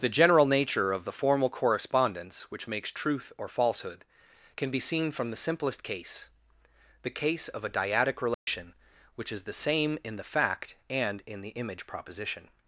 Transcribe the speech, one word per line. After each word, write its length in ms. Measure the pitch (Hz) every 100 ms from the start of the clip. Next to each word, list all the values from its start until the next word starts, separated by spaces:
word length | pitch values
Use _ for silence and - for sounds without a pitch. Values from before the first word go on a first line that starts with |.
The 80 | 127
general 380 | 135 170 170 143
nature 460 | 139 139 120 98
of 120 | 95
the 60 | 87
formal 400 | - 139 139 131
correspondence 960 | - 127 107 - 131 123 87 90 - -
which 180 | 104 -
makes 220 | 107 -
truth 420 | - 151 143 - -
or 100 | 101
falsehood 560 | - 120 107 95 85 - _ - - -
can 160 | - 135
be 80 | 127
seen 320 | - 165 160
from 180 | 143 120
the 140 | 110
simplest 400 | - 165 139 -
case: 460 | - 95 85 - - _ _ _ _ _ _ _
the 80 | 127
case 380 | - 147 165 -
of 160 | 110
a 40 | 104
dyadic 520 | 101 98 107 131 131
relation 540 | 123 117 - - 87 - _ - - -
which 160 | 113
is 100 | 104
the 180 | 104 -
same 380 | 151 156 151 151
in 100 | 110
the 140 | 104 -
fact 480 | 151 117 95 - - _
and 320 | 131 110 101 -
in 140 | 101
the 80 | 101
image 360 | 120 117 90
proposition. 640 | - 85 - 87 104 - 85 _